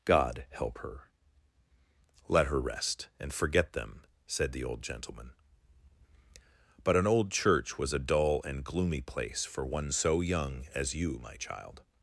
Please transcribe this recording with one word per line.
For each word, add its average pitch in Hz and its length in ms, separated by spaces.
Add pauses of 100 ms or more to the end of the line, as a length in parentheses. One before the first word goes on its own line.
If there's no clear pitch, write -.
'God 64 440
help - 300
her. - 340 (1160)
Let 80 200
her 69 120
rest, - 500 (100)
and - 140
forget 85 400
them,' 55 320 (220)
said 69 240
the 64 120
old 60 180
gentleman. - 520 (1500)
'But 90 120
an 92 120
old 107 240
church - 460
was 69 160
a 71 60
dull 76 440
and 67 200
gloomy 80 380
place - 440
for 67 200
one 73 260
so 82 300
young 71 520
as 67 220
you, 76 240
my 55 160
child. - 480 (200)